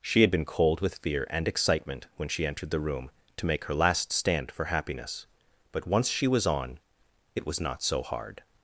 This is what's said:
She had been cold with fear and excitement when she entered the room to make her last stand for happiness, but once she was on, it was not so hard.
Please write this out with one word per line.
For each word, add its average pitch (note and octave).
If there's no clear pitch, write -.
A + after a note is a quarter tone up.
She -
had G#2
been E2
cold D#2+
with F#2+
fear C#2+
and E2
excitement -
when D#2
she -
entered D2
the D#2
room C#2
to -
make D#2
her D2+
last E2+
stand D#2
for -
happiness, D2+
but D#2+
once G2+
she -
was B2+
on, C2
it -
was D2+
not C#2
so C2+
hard. A1+